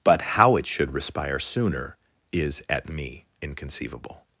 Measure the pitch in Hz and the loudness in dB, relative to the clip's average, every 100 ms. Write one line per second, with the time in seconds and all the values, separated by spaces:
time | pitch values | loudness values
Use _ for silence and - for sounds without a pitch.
0 | - 82 - - 120 101 - - 71 67 | 8 6 4 4 6 6 0 -2 -2 -2
1 | - - 71 67 - 123 110 69 - - | -4 -4 -4 -4 -2 0 -2 -2 -8 -14
2 | _ _ _ 87 73 69 - 71 - 78 | _ _ _ -4 -2 -4 -4 -4 -4 -8
3 | 67 62 _ _ 73 69 71 - 60 60 | -8 -12 _ _ -12 -10 -8 -6 -6 -10
4 | - - _ _ | -14 -18 _ _